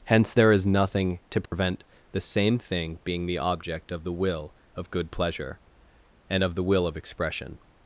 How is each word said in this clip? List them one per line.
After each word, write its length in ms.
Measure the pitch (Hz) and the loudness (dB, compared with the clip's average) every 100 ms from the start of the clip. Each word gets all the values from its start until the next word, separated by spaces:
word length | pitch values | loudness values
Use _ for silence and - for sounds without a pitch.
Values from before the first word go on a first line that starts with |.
Hence 280 | - 113 110 | 4 4 6
there 180 | - 110 | 6 8
is 140 | 104 | 6
nothing 540 | 95 98 95 98 92 87 _ | 4 2 2 0 -2 -4 _
to 120 | 107 | -4
prevent 420 | - 87 92 - - _ _ | -4 -2 -2 -2 -10 _ _
the 100 | - | -6
same 360 | - 107 101 123 | -2 0 2 0
thing 400 | - 90 82 82 | -2 -4 -4 -6
being 220 | - 87 | -6 -4
the 120 | 87 87 | -2 -2
object 540 | 85 87 85 80 - | -2 -2 -4 -8 -8
of 120 | 85 | -8
the 80 | 85 | -6
will 420 | 85 95 82 76 _ _ | -2 -2 -2 -10 _ _
of 160 | - 92 | -14 -6
good 200 | 90 85 | -6 -6
pleasure, 480 | - 85 - 69 - _ _ _ _ _ _ _ | -2 -4 -4 -10 -12 _ _ _ _ _ _ _
and 140 | 95 | 0
of 120 | 92 | 0
the 80 | 87 | 0
will 240 | 92 98 87 | 2 2 0
of 100 | 80 | -4
expression. 640 | - - 82 - 65 - _ _ | -12 -6 -4 -4 -12 -16 _ _